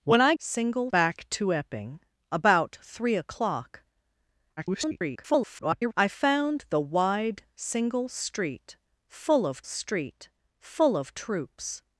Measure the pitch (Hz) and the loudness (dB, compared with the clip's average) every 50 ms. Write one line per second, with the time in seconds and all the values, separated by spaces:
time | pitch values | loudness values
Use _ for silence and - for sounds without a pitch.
0 | _ 147 220 233 254 285 339 - - - - 233 233 233 233 254 247 254 - 180 | _ 4 6 6 6 4 4 0 -4 -6 -4 -2 -2 -2 -2 -2 -2 2 2 4
1 | 165 165 165 - - _ - - 208 190 175 151 143 _ - 107 101 113 143 165 | 4 2 0 -4 -10 _ -6 -2 0 0 0 0 -2 _ -8 -8 -8 -10 -12 -14
2 | _ _ _ _ _ _ 156 170 156 214 190 170 151 - - - - - - - | _ _ _ _ _ _ -4 2 4 6 6 6 4 0 -6 -18 -20 -20 -8 -2
3 | 226 240 226 180 - - - - 240 202 156 120 120 _ - - _ _ _ _ | 0 0 0 0 -2 -6 -6 -2 -2 -2 -2 -2 -6 _ -18 -20 _ _ _ _
4 | _ _ _ _ _ _ _ _ _ _ _ - 160 - 190 - 311 311 - - | _ _ _ _ _ _ _ _ _ _ _ -8 -4 -4 -2 -2 -2 -4 -2 -2
5 | 180 147 123 - - - 294 294 226 - - - - 156 170 _ 233 240 - - | -4 -4 -4 -8 -2 2 2 2 2 0 -8 -4 -2 -2 0 _ -2 -2 2 2
6 | 196 196 - - - 277 277 285 294 294 302 277 - _ - 151 147 143 156 180 | 2 2 2 2 2 2 4 4 2 0 -2 -4 -4 _ 0 0 0 0 0 2
7 | 185 190 196 208 214 226 220 - _ _ _ - - - - 233 233 240 240 247 | 2 2 2 0 -2 -4 -4 -6 _ _ _ -12 -10 -6 -2 -2 -2 0 -2 -2
8 | 247 247 - - - - - - 190 151 123 - _ - - _ _ _ _ _ | -4 -4 -8 -8 -10 -8 -4 -4 -4 -4 -4 -8 _ -20 -20 _ _ _ _ _
9 | _ _ - - - - 311 269 196 139 131 - - - - - - - 214 180 | _ _ -20 -8 2 4 4 4 4 0 -4 -6 -12 -12 -10 -10 -6 -4 -4 -4
10 | 143 123 _ _ - _ _ _ _ _ _ _ - - - - 320 285 214 147 | -4 -6 _ _ -20 _ _ _ _ _ _ _ -20 -16 0 2 2 4 4 0
11 | 135 - _ - - - 214 175 135 - _ - - - - - _ _ _ | -2 -4 _ -14 -8 -4 -4 -4 -4 -8 _ -14 -12 -12 -12 -12 _ _ _